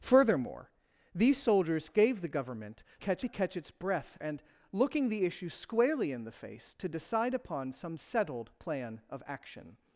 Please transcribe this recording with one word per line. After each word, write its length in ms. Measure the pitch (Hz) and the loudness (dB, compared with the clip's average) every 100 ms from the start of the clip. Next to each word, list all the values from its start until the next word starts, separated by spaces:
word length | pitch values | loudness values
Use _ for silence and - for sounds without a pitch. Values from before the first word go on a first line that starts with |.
Furthermore, 680 | - 262 226 156 113 62 - _ _ _ _ | 8 8 8 2 -2 -8 -16 _ _ _ _
these 240 | 170 240 - | 4 4 6
soldiers 520 | - 202 165 160 - | 4 4 4 0 2
gave 320 | 214 226 220 | 4 4 4
the 60 | 170 | -2
government 560 | 147 127 113 107 110 - - | -4 -4 -8 -10 -14 -20 -8
catch 260 | 202 180 | -2 -2
to 80 | 240 | -2
catch 260 | - 185 | -2 -2
its 160 | 180 - | -2 -10
breath, 480 | _ 185 175 - - | _ -2 -2 -4 -10
and, 240 | 151 147 _ _ _ | -8 -8 _ _ _
looking 360 | 190 277 302 254 | 0 0 2 0
the 140 | 214 | 0
issue 260 | 180 - 175 | 0 -2 -8
squarely 640 | - - 226 254 302 170 | -8 -2 2 2 2 -2
in 140 | 123 | -4
the 60 | 110 | -8
face, 420 | - 104 110 - | -12 -14 -12 -16
to 140 | - 180 | -10 -8
decide 460 | 156 - 226 240 | -6 -4 -2 -2
upon 380 | 254 - 151 131 | -4 -6 -6 -6
some 240 | 131 170 165 | -8 -10 -10
settled 600 | - 240 165 123 113 _ | -2 -2 0 -4 -10 _
plan 420 | - 143 120 110 _ | -6 -6 -6 -10 _
of 140 | 135 - | -12 -10
action. 500 | 139 - - 92 98 _ | -12 -12 -18 -18 -20 _